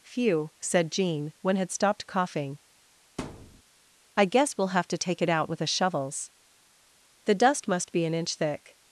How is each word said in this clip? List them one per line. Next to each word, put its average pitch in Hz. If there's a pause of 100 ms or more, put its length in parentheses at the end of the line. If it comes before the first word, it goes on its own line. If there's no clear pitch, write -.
"Phew!" 170
said 170
Jean, 156
when 190
had 185
stopped -
coughing. 147 (1600)
"I 208
guess 254
we'll 190
have 185
to 185
take 175
it 170
out 160
with 165
a -
shovels. 156 (920)
The 214
dust 247
must 180
be 170
an 160
inch 165
thick." - (140)